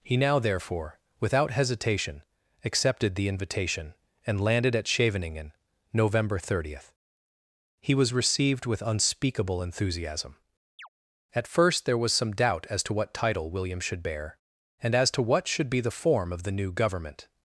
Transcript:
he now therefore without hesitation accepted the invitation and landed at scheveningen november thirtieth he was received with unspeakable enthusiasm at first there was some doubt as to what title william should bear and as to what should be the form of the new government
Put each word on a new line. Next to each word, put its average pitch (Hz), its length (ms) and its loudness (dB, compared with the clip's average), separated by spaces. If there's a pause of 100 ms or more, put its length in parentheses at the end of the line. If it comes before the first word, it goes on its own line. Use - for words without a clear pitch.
he 123 160 0
now 139 220 4
therefore 92 600 -2 (200)
without 135 320 2
hesitation 113 720 -2 (420)
accepted 117 480 0
the 98 140 0
invitation 92 680 -4 (320)
and 101 180 0
landed 120 320 4
at 107 120 0
scheveningen 85 640 0 (420)
november 107 460 2
thirtieth 78 540 -4 (880)
he 139 160 2
was 127 180 4
received 135 540 2
with 117 160 -2
unspeakable 107 800 0
enthusiasm 85 760 -4 (960)
at 120 140 -2
first - 380 2
there 123 120 2
was 117 160 0
some 110 180 0
doubt 101 380 0
as 101 140 -2
to 110 100 -4
what 104 200 -2
title 92 360 0
william 92 300 -4
should 87 240 -6
bear 78 340 -6 (440)
and 117 140 0
as 127 180 4
to 131 100 0
what 135 240 2
should 139 240 -2
be 127 100 2
the 113 100 -2
form 101 420 0
of 85 100 -6
the 98 100 -4
new 98 200 -2
government 90 560 -4 (160)